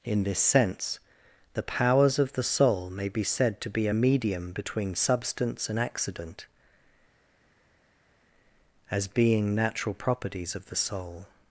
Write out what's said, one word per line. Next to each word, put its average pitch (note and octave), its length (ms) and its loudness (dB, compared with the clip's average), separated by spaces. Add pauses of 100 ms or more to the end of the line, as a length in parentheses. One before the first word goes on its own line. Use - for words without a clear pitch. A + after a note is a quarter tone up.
In G#2 200 0
this F#2+ 160 -2
sense - 600 2 (540)
the - 80 -2
powers C3 560 2
of C#3 160 0
the B2+ 100 -2
soul G2 460 2
may G2 180 -4
be G2+ 160 -2
said A2+ 380 0
to - 80 -8
be G#2+ 180 -2
a G#2 60 0
medium G#2+ 640 2
between G2 420 -4
substance A#2+ 720 -2
and A2 100 -2
accident, F#2 680 -6 (2500)
as G2+ 160 -2
being G#2+ 480 2
natural A2 400 -2
properties F#2 600 -4
of F2+ 100 -12
the - 100 -10
soul. F2+ 520 -6 (220)